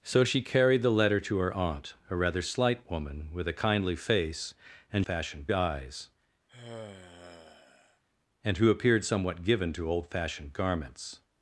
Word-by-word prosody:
So 125 - +5
she 130 +2 +2
carried 130 +1 +4
the 125 - +4
letter 105 -2 +4
to 100 0 -3
her 95 0 0
aunt, 80 -6 -4 0.2
a - - -4
rather 90 +1 0
slight 120 +6 0
woman 75 -2 -8
with 90 0 -6
a 85 - -1
kindly 100 -3 +1
face 80 -1 -1 0.4
and 100 -2 +1
fashioned 80 -5 -5
eyes, 75 -8 -3 2.4
and 100 -4 0
who 115 0 +6
appeared 110 -2 +4
somewhat 90 -6 -2
given 95 -7 +2
to 85 -1 -5
old 85 0 -2
fashioned 80 -5 -6
garments. 85 -9 -5
90 Hz, 145 wpm, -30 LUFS, 80-110 Hz, 2.4 s, who